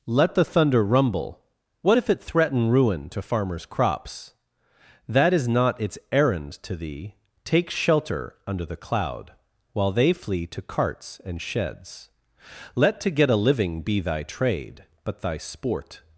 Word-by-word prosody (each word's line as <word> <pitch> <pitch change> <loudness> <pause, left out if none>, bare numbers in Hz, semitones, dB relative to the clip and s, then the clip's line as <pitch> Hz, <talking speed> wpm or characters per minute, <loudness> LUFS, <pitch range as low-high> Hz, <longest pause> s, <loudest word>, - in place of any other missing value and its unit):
Let 140 +9 +3
the 185 -3 +5
thunder 145 -9 +4
rumble; 120 -2 +1 0.4
what 210 +7 +6
if 245 - +1
it 205 - +2
threaten 135 -8 +2
ruin 110 - +3
to 100 - -6
farmers' 95 -6 -3
crops? - - -3 0.7
that 140 +10 +5
is 145 -9 +2
not 125 0 +2
its 105 - -4
errand 120 - +2
to 95 - -7
thee. 80 +6 -10 0.3
Take 165 +1 +1
shelter 155 -3 0
under 95 -3 -4
the - - -9
cloud, - - -4 0.4
while 100 -3 +1
they 125 - +4
flee 95 - -5
to - - -10
carts - - -4
and 85 -3 -8
sheds. - - -6 0.6
Let 210 +1 +3
to 200 - 0
get 145 -4 +4
a 110 - +5
living 105 - +1
be 105 -2 0
thy 80 -3 -3
trade, - - -3 0.2
but - - -7
thy - - -4
sport. - - -6
120 Hz, 155 wpm, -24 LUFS, 95-150 Hz, 0.7 s, what